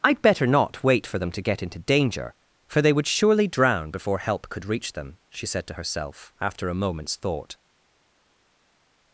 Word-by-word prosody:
"I'd 290 -4 +5
better 195 - +5
not 140 +3 +2
wait 130 -2 +4
for 100 - -4
them 90 -1 -4
to 100 - -7
get 100 +1 -2
into 90 -2 -8
danger, 125 - +1 0.3
for 150 - +2
they 150 0 +6
would 150 +1 0
surely 210 +3 +5
drown 125 - +2
before 100 +3 -3
help - - -4
could 90 - -10
reach 110 +3 -4
them," 75 +2 -11
she - - -9
said - - -3
to - - -10
herself, - - -6
after 90 - -4
a - - -4
moment's 90 -5 -3
thought. - - -7
110 Hz, 185 wpm, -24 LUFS, 90-145 Hz, 0.3 s, they